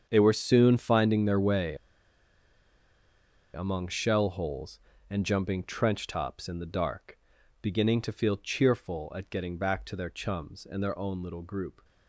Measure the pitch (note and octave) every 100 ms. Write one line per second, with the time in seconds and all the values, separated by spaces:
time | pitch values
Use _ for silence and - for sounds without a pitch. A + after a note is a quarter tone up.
0 | _ A2 G#2 G#2+ - B2 B2 B2 - A2+
1 | A2 G#2+ G#2 G2+ G2 G2 E2+ D2 _ _
2 | _ _ _ _ _ _ _ _ _ _
3 | _ _ _ _ _ - F#2+ F#2 F2+ -
4 | A#2 G#2+ G2+ F2 D#2+ C2+ C#2 - _ _
5 | _ G2+ F#2+ G2+ F#2+ F#2+ - - A#2 G#2
6 | - E2+ C2+ - - F2 E2+ F2 D#2+ -
7 | - - _ _ _ _ G#2 F#2 G#2+ A#2
8 | A#2 - A2 G2+ - - C3 A#2 - E2
9 | D2+ F2 F#2+ F#2+ F2 F2 F#2+ F#2+ - F#2
10 | F2 - - F#2 D#2+ F#2 - G2 G2 -
11 | G2 F#2+ F2+ E2+ F2 G2 E2+ - _ _